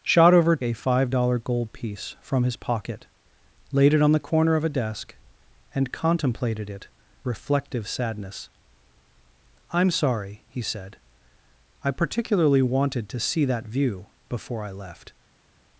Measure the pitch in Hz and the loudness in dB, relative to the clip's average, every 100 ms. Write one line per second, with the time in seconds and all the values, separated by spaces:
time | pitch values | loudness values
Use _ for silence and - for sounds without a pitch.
0 | - - 165 180 165 160 120 113 131 127 | 2 6 6 6 4 2 0 -2 0 0
1 | 131 127 123 123 120 120 117 - 113 101 | 2 0 0 0 -2 -4 -4 -6 -8 -8
2 | - - - 135 123 120 - 113 - 104 | -12 -16 -4 0 0 -2 -4 -4 -4 -12
3 | - _ _ _ _ _ - 135 143 151 | -14 _ _ _ _ _ -4 4 6 6
4 | 147 156 - 160 160 160 156 139 110 110 | 4 2 2 0 2 2 0 -2 -4 -6
5 | - - - _ _ _ _ 139 131 - | -14 -20 -20 _ _ _ _ -4 -4 -2
6 | 165 170 135 117 120 107 104 98 - _ | 0 2 0 -2 -4 -4 -8 -10 -16 _
7 | _ _ 127 113 - 143 - 120 104 - | _ _ -6 -6 -2 -2 0 -8 -6 -4
8 | 117 107 95 - - _ _ _ _ _ | -4 -4 -10 -12 -18 _ _ _ _ _
9 | _ _ _ _ _ _ _ 175 185 - | _ _ _ _ _ _ _ 0 2 2
10 | 139 117 98 107 _ 127 113 104 95 - | 0 0 -6 -14 _ -8 -6 -8 -12 -18
11 | _ _ _ _ _ _ _ _ 139 139 | _ _ _ _ _ _ _ _ -4 -2
12 | 165 - 226 196 156 139 127 131 139 123 | -2 -2 0 2 4 4 4 2 0 -2
13 | 104 117 - 170 135 120 107 120 135 95 | -6 -6 -4 0 0 -2 -4 -2 -2 -2
14 | 101 _ _ 120 - 117 104 98 95 - | -12 _ _ -8 -6 -8 -8 -10 -12 -14
15 | - _ _ _ _ _ _ | -20 _ _ _ _ _ _